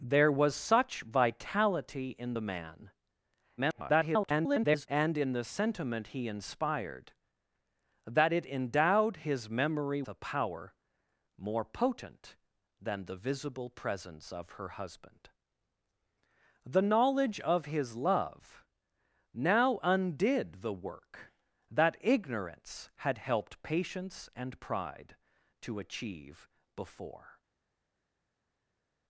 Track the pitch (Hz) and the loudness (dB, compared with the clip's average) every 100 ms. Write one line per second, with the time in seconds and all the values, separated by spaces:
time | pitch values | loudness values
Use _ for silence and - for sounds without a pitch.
0 | 120 143 151 139 147 - - 233 254 - | 4 6 6 6 2 2 4 4 4 -6
1 | 110 131 120 - - 202 214 175 - 139 | 0 4 4 2 -4 2 2 2 -4 -8
2 | 131 - 123 113 107 90 80 78 90 _ | -6 -6 -4 -2 -2 -4 -8 -14 -20 _
3 | _ _ _ _ _ - 139 - 143 151 | _ _ _ _ _ -2 -2 0 4 4
4 | 156 165 202 151 165 285 147 151 - 143 | 6 0 2 2 2 2 4 2 2 0
5 | 160 147 135 123 117 - 214 - 135 113 | 2 2 0 0 -4 -2 -2 0 -4 -4
6 | 107 139 120 104 - - 156 147 90 67 | -4 -6 -4 -6 -10 -4 -2 -2 -4 -10
7 | - _ _ _ _ _ _ _ _ _ | -16 _ _ _ _ _ _ _ _ _
8 | - 120 160 170 - 139 123 147 160 208 | -2 2 4 2 -2 -4 0 2 4 4
9 | 220 196 156 135 110 113 147 151 143 143 | 2 -2 -4 -4 -2 0 0 0 -2 -4
10 | 131 95 - 143 110 85 92 _ _ _ | -6 -10 -6 -2 -2 -4 -12 _ _ _
11 | _ _ _ - 101 113 107 - 262 - | _ _ _ -10 -4 -2 -4 0 -2 -2
12 | 90 64 - - _ _ _ _ 107 101 | -12 -16 -20 -20 _ _ _ _ -6 -4
13 | 92 95 113 139 147 127 123 - 120 101 | -6 -6 -4 -4 -6 -8 -10 -6 -4 -4
14 | 92 78 - 87 85 - 95 - 92 - | -6 -16 -12 -10 -10 -10 -10 -8 -10 -12
15 | - _ - _ _ _ _ _ _ _ | -20 _ -20 _ _ _ _ _ _ _
16 | _ _ _ _ _ _ 131 165 202 214 | _ _ _ _ _ _ 2 4 6 6
17 | 262 269 269 196 - 175 147 156 127 113 | 6 4 0 0 2 2 2 -2 -2 -2
18 | 151 180 78 - - - _ _ _ _ | 2 2 0 -8 -20 -20 _ _ _ _
19 | _ _ _ 117 151 214 254 240 175 190 | _ _ _ -2 2 4 4 2 2 2
20 | 185 139 214 269 - 92 110 95 92 82 | 2 2 2 2 -2 -6 -4 -4 -6 -10
21 | _ - - _ _ _ _ 117 165 - | _ -20 -20 _ _ _ _ 4 4 2
22 | 208 262 160 110 90 76 - - - - | 2 2 2 -4 -4 -10 -16 -16 -16 -4
23 | 143 131 - 113 - - - 160 185 185 | -2 -2 0 0 -2 -16 -2 -2 -2 -6
24 | 185 - - - 127 120 - 107 82 69 | -10 -12 -14 -8 -8 -8 -4 -4 -4 -10
25 | 76 - _ _ _ _ - 104 92 - | -18 -20 _ _ _ _ -8 -6 -8 -8
26 | 113 85 71 73 - _ _ - 95 - | -8 -8 -12 -20 -20 _ _ -12 -12 -10
27 | 92 - - - _ _ _ _ _ _ | -12 -12 -20 -20 _ _ _ _ _ _
28 | _ _ _ _ _ _ _ _ _ _ | _ _ _ _ _ _ _ _ _ _